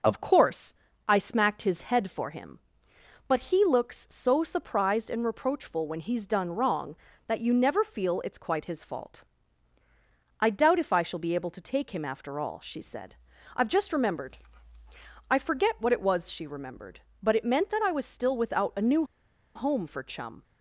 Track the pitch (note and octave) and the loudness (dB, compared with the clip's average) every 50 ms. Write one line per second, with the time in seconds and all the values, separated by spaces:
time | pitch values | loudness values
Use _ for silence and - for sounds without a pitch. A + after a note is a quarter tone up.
0 | - - G#3 - - - F#4+ F4 G#3 C3+ - - - - - _ _ _ _ _ | 4 2 2 2 2 6 8 8 8 6 4 0 0 0 -2 _ _ _ _ _
1 | _ - G#3 G3+ - - - A3+ G#3 G#3 G#3 - - G3 F3 - - - B3 B3 | _ 2 4 4 4 2 2 2 2 2 0 0 -2 0 0 0 -2 0 0 0
2 | G3+ F#3 - - A#2+ C#3 D#3 A2+ F2+ D2+ C2 - _ _ _ _ _ _ _ - | 0 -2 -8 -8 -8 -8 -8 -12 -16 -16 -20 -20 _ _ _ _ _ _ _ -20
3 | - - - - _ _ C4+ B3 - - F#4 F#4 G#4 F4+ C4+ A#3+ A#3+ - - - | -20 -20 -20 -20 _ _ 0 0 2 2 4 4 4 6 4 2 2 2 -4 -4
4 | - _ - - - B3 B3+ D#4 E4 - - F4 - - - G3+ G3 F#3+ G#3 A3+ | -4 _ -4 -2 2 2 2 2 2 0 -4 -6 -6 -2 0 0 2 2 2 0
5 | A3 - - A#3 A#3 A#3 A3+ - - C4 C#4+ C#4+ - - - D#3+ D#3+ D3 D#3+ E3 | -2 -2 -4 -2 -2 -4 -6 -2 -4 -4 -4 -4 -10 -8 -6 -4 -4 -4 -6 -8
6 | D3+ F#3+ B3 A#3 G3+ - A3 G3 F#3 F3 E3+ G3 B3+ B3 F3 D3 C#3 D#3 D#3+ _ | -4 -4 -4 -4 -2 -2 -2 -2 -2 -2 -2 -2 0 0 0 -2 -4 -8 -14 _
7 | - - - _ _ - A3+ A#3 A#3 A#3+ B3 B3 B3 C4+ C#4+ G4 G#4+ - - A3 | -20 -20 -20 _ _ -6 -4 -2 0 2 2 4 4 4 4 2 0 0 -2 -2
8 | F#3 F3+ E3+ F#3+ - G3+ - - - - E3 D#3 - - E3+ - - - C3 - | 0 0 0 -2 -4 -6 -10 -8 -4 -2 -2 -2 -2 -6 -8 -8 -8 -10 -10 -10
9 | - - - - - _ _ _ _ _ _ _ _ _ _ _ _ _ _ _ | -10 -12 -16 -18 -20 _ _ _ _ _ _ _ _ _ _ _ _ _ _ _
10 | _ _ _ _ _ _ _ _ A3 A3+ G3+ - D4+ D#4 F4+ F4 D#4 - G3 F3 | _ _ _ _ _ _ _ _ 2 2 4 4 4 6 6 4 2 2 2 2
11 | E3+ - - E3 E3 E3+ E3+ F3 F3 F3 - - - - - C#4 C4+ - - E3 | 2 0 -4 -4 -2 0 0 0 -2 -4 -8 -8 -8 -4 -2 -2 -4 -2 -6 -6
12 | D3+ C3+ C3+ - - C#3+ C#3 D3 D3+ A2+ D#2+ E2 - - - D#3 - - - A2 | -6 -6 -8 -8 -10 -8 -6 -4 -4 -6 -6 -10 -14 -12 -10 -8 -8 -6 -6 -8
13 | F#2+ F#2 - - _ _ _ - - - - - - A3 - G4 G4+ - D#4+ D4 | -10 -12 -18 -20 _ _ _ -20 -20 -10 -2 -2 0 2 2 2 2 2 0 2
14 | B3 G#3 E3+ C#3+ C3+ C3 - - - - - - - - - - - - - - | 2 0 0 -2 -8 -12 -14 -20 -20 -20 -20 -20 -20 -20 -20 -20 -20 -20 -20 -20
15 | - - - - _ _ C4 C4+ - - D#4 C4 G4 G#4+ A4 - G#3+ A#3+ A#3+ - | -20 -20 -20 -20 _ _ 0 0 0 -2 0 2 2 0 0 0 0 0 0 2
16 | F#3+ G3 F#3 F3+ F3 - - - E3 C#3+ C#3+ C#3 C#3 C3 A#2+ - G#2 F#2+ - - | 2 0 0 0 -2 -4 -6 -8 -8 -10 -10 -10 -10 -12 -12 -14 -16 -18 -18 -20
17 | _ _ _ _ - A3 G#3+ A3+ - A#3+ B3 D4 G4 - - A4 G#4+ F#4+ E4 C#4+ | _ _ _ _ 0 2 2 2 2 2 2 2 0 0 -2 -2 0 0 0 -2
18 | - - - - B3 B3+ C4+ A#3 A#3 - - F3 G3+ - - G3+ G#3+ A#3+ C#4+ D#4+ | -2 -2 -2 0 0 -2 0 0 -2 -2 0 -2 -2 -2 -2 0 0 2 2 2
19 | D#4+ - _ _ _ _ _ _ _ _ _ - A3 C#4+ D4+ A#3 E3+ D3 - C3+ | 0 -2 _ _ _ _ _ _ _ _ _ -4 -2 -2 0 -2 -4 -6 -8 -10
20 | B2 - - - A#2+ A2+ - - _ _ _ _ | -10 -10 -10 -10 -10 -12 -14 -18 _ _ _ _